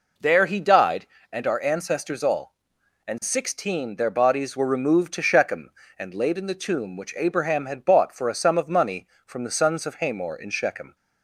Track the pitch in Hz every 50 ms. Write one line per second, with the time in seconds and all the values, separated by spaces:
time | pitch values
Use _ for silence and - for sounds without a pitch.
0 | _ _ _ _ 135 147 165 180 196 165 202 202 156 196 196 170 117 87 85 98
1 | - _ _ - _ _ - 120 123 127 113 120 - 143 151 170 170 - 160 143
2 | - - 147 120 147 135 101 76 67 _ _ _ _ _ _ _ _ _ _ _
3 | _ - 110 117 - - - 262 - - - - - 202 185 160 131 113 101 90
4 | 117 113 98 123 123 127 131 139 139 135 - 127 135 131 135 127 127 143 160 175
5 | 180 165 - - 156 - - 165 - - 101 82 69 60 _ - - _ _ -
6 | 98 92 90 98 117 147 170 190 190 190 185 190 - - 180 139 110 95 92 92
7 | 95 - - - 151 175 - 180 151 160 160 143 139 131 143 127 _ - 190 147
8 | 90 - - - 135 117 107 - - 170 170 170 151 151 175 180 151 107 92 90
9 | _ _ _ _ _ _ - 127 120 113 - - 160 156 165 160 - 151 - -
10 | 170 143 117 98 90 85 78 - - 101 - - - 101 - - 76 69 _ _
11 | _ _ _ _